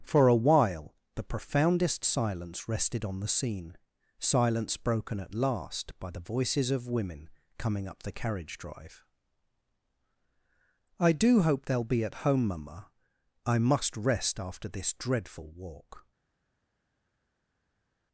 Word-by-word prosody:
For 140 -4 +5
a 120 - +8
while 115 - +4 0.2
the - - -6
profoundest 170 +2 +1
silence 85 -6 -1
rested 115 0 -1
on 95 -2 -6
the 100 - -5
scene, 95 -8 -1 0.4
silence 115 -2 +2
broken 115 -2 -3
at 95 +1 -11
last 125 -2 -3
by 95 - -9
the 90 - -11
voices 125 +7 -1
of 125 -2 -2
women 90 -10 -4 0.3
coming 100 -4 -3
up - - -14
the 100 - -7
carriage 100 -10 -6
drive. - - -15 2.0
I 170 -1 +6
do 230 +6 +6
hope 145 -6 +2
they'll 125 -3 0
be 115 -1 0
at 110 - -8
home, 130 -5 +3
mamma; 75 -5 -10 0.5
I 120 -1 +3
must 125 +4 +2
rest 115 -1 0
after 90 -1 -9
this 95 -2 -2
dreadful 95 -11 -5
walk. 85 -2 -17
115 Hz, 130 wpm, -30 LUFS, 95-130 Hz, 2.0 s, a